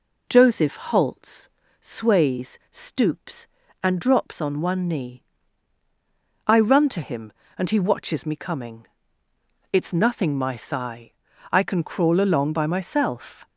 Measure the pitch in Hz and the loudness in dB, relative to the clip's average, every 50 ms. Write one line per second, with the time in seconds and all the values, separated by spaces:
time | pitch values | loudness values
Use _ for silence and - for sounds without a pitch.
0 | _ _ _ _ _ _ - 240 254 247 214 - 196 180 - - - - - 202 | _ _ _ _ _ _ 6 6 8 6 4 2 0 0 0 -8 -8 0 0 2
1 | 151 127 - _ - - - - - _ _ _ _ _ _ _ - - - - | 2 0 -4 _ -16 -14 -14 -14 -14 _ _ _ _ _ _ _ -18 -14 -12 -2
2 | 220 226 208 185 156 135 127 127 127 - - - _ _ - - - - _ - | 0 2 4 4 4 2 0 -4 -6 -10 -14 -20 _ _ -14 -14 -14 -10 _ 0
3 | 247 180 - _ _ - - - - _ _ _ _ _ _ _ - 185 185 175 | 0 0 0 _ _ -16 -16 -16 -16 _ _ _ _ _ _ _ -2 -2 -2 0
4 | - 254 269 214 - _ - - 160 143 143 147 160 180 185 185 180 175 165 143 | 2 2 2 2 0 _ -8 -6 -4 -4 -2 -2 -2 -2 -2 -2 -2 -2 -2 -4
5 | 127 123 123 120 _ _ _ _ _ _ _ _ _ _ _ _ _ _ _ _ | -6 -8 -12 -16 _ _ _ _ _ _ _ _ _ _ _ _ _ _ _ _
6 | _ _ _ _ _ _ _ _ _ - 220 226 220 208 269 285 302 269 - 175 | _ _ _ _ _ _ _ _ _ 4 4 4 6 4 4 4 4 2 -2 -4
7 | 135 - 120 113 110 107 _ _ _ _ _ - 185 - 214 214 180 196 - - | -6 -6 -8 -8 -8 -12 _ _ _ _ _ -6 -2 0 0 0 2 2 0 -2
8 | - - 170 139 - 156 151 _ - - 170 135 123 117 113 113 110 _ _ _ | -2 -4 -4 -4 -2 -6 -6 _ -6 -8 -6 -6 -6 -10 -12 -16 -20 _ _ _
9 | _ _ _ _ _ _ _ _ _ _ _ _ _ _ - 190 - - - 170 | _ _ _ _ _ _ _ _ _ _ _ _ _ _ -2 -2 -2 0 0 2
10 | 196 240 240 - 220 156 143 135 131 131 127 113 - - 151 131 123 123 117 120 | 2 0 0 0 -2 0 0 0 -2 -2 -4 -8 -8 -6 -6 -4 -4 -6 -8 -12
11 | 117 - _ _ _ _ _ _ - - - 185 196 - 202 175 160 - - - | -18 -20 _ _ _ _ _ _ -8 0 0 0 0 2 -2 -2 -2 -2 -2 0
12 | 175 165 170 185 202 202 170 139 143 151 156 160 151 151 170 190 180 - - 294 | 2 4 4 4 4 2 2 2 2 2 0 0 0 0 -2 -4 -4 -2 -2 -2
13 | 277 170 123 117 - - - - - _ _ | 0 0 -4 -6 -12 -20 -20 -20 -20 _ _